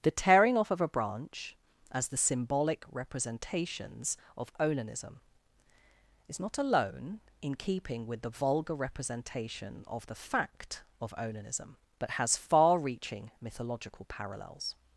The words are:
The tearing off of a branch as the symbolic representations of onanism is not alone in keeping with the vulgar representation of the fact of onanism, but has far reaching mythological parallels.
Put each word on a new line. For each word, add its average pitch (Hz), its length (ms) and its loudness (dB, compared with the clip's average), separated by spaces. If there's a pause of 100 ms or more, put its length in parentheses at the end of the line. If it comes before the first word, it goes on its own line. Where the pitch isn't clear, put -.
The 165 80 6
tearing 202 460 8
off 214 140 2
of 180 100 2
a 165 60 4
branch 110 680 -4 (360)
as 127 160 -2
the 135 100 -4
symbolic 139 760 2
representations 117 1200 -6 (220)
of 120 200 -8
onanism 139 580 -2 (1120)
is - 120 -10
not 190 180 -4
alone 190 640 2 (220)
in 143 120 -2
keeping 131 520 -4
with 117 160 -6
the 117 80 -4
vulgar 147 440 0
representation 120 1120 -6
of - 180 -8
the 113 80 -12
fact - 680 -4 (180)
of 107 180 -6
onanism, 110 580 -6 (220)
but - 140 -4
has 117 240 2
far 165 420 8
reaching 117 520 -4 (100)
mythological 117 680 -8
parallels. 101 680 -8 (220)